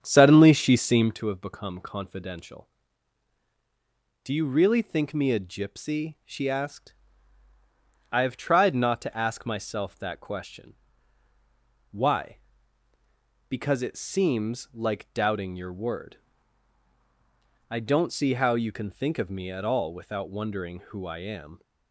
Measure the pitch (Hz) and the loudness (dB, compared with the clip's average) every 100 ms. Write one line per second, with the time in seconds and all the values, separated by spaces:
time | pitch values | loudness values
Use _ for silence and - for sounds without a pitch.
0 | - - 143 156 160 147 - 123 - 120 | 6 8 10 12 12 8 4 2 4 4
1 | 113 - 107 92 98 - 101 90 - 101 | 4 0 -6 -4 -10 -10 -10 -10 -10 -10
2 | 95 98 92 87 - - _ _ _ _ | -10 -10 -12 -12 -14 -20 _ _ _ _
3 | _ _ _ _ _ _ _ _ _ _ | _ _ _ _ _ _ _ _ _ _
4 | _ _ - 147 151 139 190 240 220 156 | _ _ -6 -4 0 2 4 2 0 -4
5 | 151 151 139 113 90 - 98 - - 151 | -2 0 0 0 -4 -8 -8 -8 -8 -6
6 | 156 - _ - 131 135 147 - - _ | -6 -12 _ -6 -4 -2 -6 -10 -20 _
7 | _ _ _ _ _ _ _ _ _ _ | _ _ _ _ _ _ _ _ _ _
8 | _ 120 127 - - 170 196 127 123 117 | _ -2 -2 -4 2 4 4 2 0 0
9 | - 113 113 - - 104 - 110 98 _ | -6 -4 -4 -4 -8 -8 -6 -8 -8 _
10 | 95 80 - 101 - - - - _ _ | -10 -10 -8 -10 -10 -20 -20 -20 _ _
11 | _ _ _ _ _ _ _ _ _ 101 | _ _ _ _ _ _ _ _ _ -2
12 | 135 113 - - _ _ _ _ _ _ | 0 0 -4 -20 _ _ _ _ _ _
13 | _ _ _ _ _ 127 143 135 123 - | _ _ _ _ _ -8 -2 -2 -4 -8
14 | - 190 185 117 107 123 - 117 113 104 | -6 0 0 0 -2 -6 -12 -6 -4 -4
15 | - 117 107 107 95 90 90 90 117 98 | -8 -2 -2 -2 -6 -10 -12 -8 -6 -8
16 | - - _ _ _ _ _ _ _ _ | -12 -20 _ _ _ _ _ _ _ _
17 | _ _ _ _ _ _ _ 117 113 143 | _ _ _ _ _ _ _ -8 0 0
18 | 170 - 143 123 127 120 113 - 104 - | 0 -2 -2 0 0 0 -2 -6 -10 -6
19 | 143 160 92 95 92 92 104 127 82 87 | -4 -4 -6 -6 -8 -6 -2 -2 -4 -8
20 | - 104 92 98 107 101 87 90 - 104 | -10 -10 -8 -8 -6 -6 -8 -12 -14 -12
21 | 90 82 98 101 73 82 _ _ _ | -10 -10 -10 -12 -14 -20 _ _ _